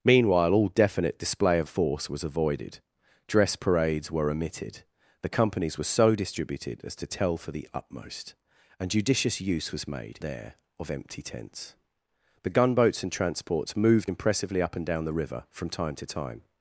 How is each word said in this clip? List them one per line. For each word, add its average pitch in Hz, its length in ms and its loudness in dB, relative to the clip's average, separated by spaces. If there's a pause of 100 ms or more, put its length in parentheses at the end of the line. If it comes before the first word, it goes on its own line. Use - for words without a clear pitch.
Meanwhile 98 500 6
all 104 160 6
definite 95 500 2
display 87 400 2
of 78 100 -2
force 76 440 -2
was 71 160 -6
avoided; 73 540 -4 (480)
dress 104 280 4
parades 80 560 0
were 78 200 0
omitted; 78 520 -6 (380)
the - 80 -4
companies 95 480 0
were - 160 -2
so 110 220 6
distributed 76 680 -6
as - 140 -10
to - 100 -8
tell 87 300 -2
for - 160 -10
the 71 220 -10
utmost; - 600 -14 (460)
and 92 100 -6
judicious 107 520 0
use 95 300 -4
was - 140 -8
made, 60 360 -10
there, 60 360 -10 (200)
of 76 140 -8
empty - 320 -10
tents. - 500 -12 (680)
The 95 80 -2
gunboats 123 500 4
and 92 100 -4
transports 85 640 -4
moved 110 360 4
impressively 95 520 -2
up 85 140 -2
and 87 100 -4
down 82 200 -2
the 78 140 -2
river, 69 300 -6
from - 200 -8
time 78 260 -4
to - 120 -12
time. 62 360 -8 (180)